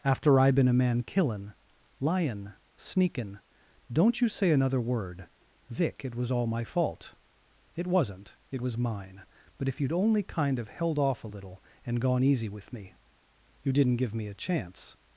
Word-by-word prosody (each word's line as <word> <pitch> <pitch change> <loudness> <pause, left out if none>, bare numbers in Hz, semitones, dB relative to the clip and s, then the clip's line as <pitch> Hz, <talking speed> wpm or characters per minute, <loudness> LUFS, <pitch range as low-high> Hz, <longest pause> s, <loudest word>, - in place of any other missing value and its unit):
"After 135 0 +5
I 135 +1 +7
been 135 -1 +5
a 125 - +4
man 125 -1 +3
killin', 110 - -1 0.5
lyin', 135 - -1 0.2
sneakin'" 125 - -2 0.5
"Don't 225 - +4
you 240 -2 +3
say 195 -5 +1
another 135 -3 +3
word. 95 -7 -4 0.4
Vic, 145 +7 -2
it 130 -3 -6
was 125 +1 -2
all 120 -2 +1
my 115 +1 -2
fault." - - -3 0.6
"It 175 - -4
wasn't. 105 - -1
It 130 -2 -6
was 125 -2 -3
mine. 100 -5 -5 0.3
But 135 - -4
if 135 +3 -3
you'd 135 - 0
only 205 +5 +3
kind 140 -7 -1
of 110 -3 -7
held 165 0 -2
off 135 -4 +1
a - - -6
little 100 -3 -12 0.2
and 120 0 -1
gone 125 0 +2
easy 130 -5 +3
with 105 +2 -12
me." 100 -6 -12 0.7
"You 135 - +1
didn't 130 -3 +4
give 120 -3 -2
me 110 -2 -4
a 100 - -10
chance." 155 - -5
125 Hz, 180 wpm, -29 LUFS, 110-145 Hz, 0.7 s, I